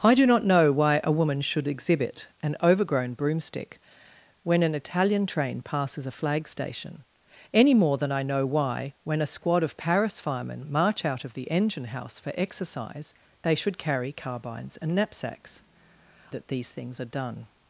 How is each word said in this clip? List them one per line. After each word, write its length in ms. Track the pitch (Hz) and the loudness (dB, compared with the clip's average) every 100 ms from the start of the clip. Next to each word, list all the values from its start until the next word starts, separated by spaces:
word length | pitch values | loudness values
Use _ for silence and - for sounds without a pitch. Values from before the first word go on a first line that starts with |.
I 120 | 214 | 6
do 100 | 254 | 6
not 180 | 262 240 | 6 4
know 280 | 190 180 156 | 6 6 6
why 280 | 139 151 147 | 4 4 2
a 80 | - | 2
woman 300 | 156 156 139 | 2 2 0
should 260 | 139 156 139 | -2 -2 -2
exhibit 600 | 135 - 160 120 - - _ | -4 0 0 0 -6 -18 _
an 140 | 156 151 | -6 2
overgrown 500 | 170 190 202 139 123 | 4 4 2 0 -2
broomstick 680 | 123 143 160 - - - - _ - - - _ _ | -2 -2 -2 -4 -8 -10 -16 _ -20 -20 -20 _ _
when 220 | 175 170 | 0 2
an 100 | 165 | 4
Italian 540 | 151 - 175 196 208 202 | 0 -4 0 2 2 0
train 340 | - 135 120 | -2 -2 -4
passes 460 | - 147 139 - 131 | -4 -4 -2 -4 -8
a 40 | |
flag 360 | - 147 151 156 | -4 -2 -2 -4
station, 560 | - 135 123 - - - _ _ - - | -8 -8 -8 -14 -16 -20 _ _ -20 0
any 220 | 214 277 | 6 6
more 240 | 240 160 139 | 8 6 4
than 120 | 143 | 0
I 120 | 139 | 0
know 200 | 135 139 135 | 0 0 2
why, 480 | 151 135 123 135 - | 0 0 -2 -6 -10
when 180 | 156 156 | -4 -2
a 60 | 147 | -2
squad 340 | - 170 175 | -2 0 2
of 160 | 160 - | 0 -4
Paris 420 | 160 185 214 - | 0 0 0 -4
firemen 520 | 151 127 123 123 147 | -4 -4 -6 -10 -4
march 340 | 147 185 214 | 0 2 0
out 180 | 151 131 | -4 -4
of 120 | 135 | -8
the 160 | 135 127 | -10 -2
engine 340 | 165 214 160 | 0 0 -2
house 320 | 120 123 120 - | -8 -8 -10 -10
for 160 | - | -8
exercise, 800 | - 190 - 180 139 110 147 151 - _ _ | -4 -4 -4 -6 -6 -8 -10 -14 -16 _ _
they 100 | 165 | 0
should 240 | 156 208 180 | 0 0 -4
carry 340 | 160 135 127 | -2 -2 -2
carbines 640 | - 135 123 120 113 127 - | -8 -10 -8 -8 -10 -10 -6
and 180 | 160 | -2
knapsacks. 680 | 180 214 - 117 - - - _ _ _ _ _ _ - | 0 -2 -4 -8 -8 -16 -16 _ _ _ _ _ _ -12
that 180 | 135 - | -12 -6
these 220 | 131 120 | -6 -6
things 280 | - 123 127 | -10 -12 -10
are 60 | |
done. 440 | 120 143 127 113 113 _ | -8 -6 -6 -8 -14 _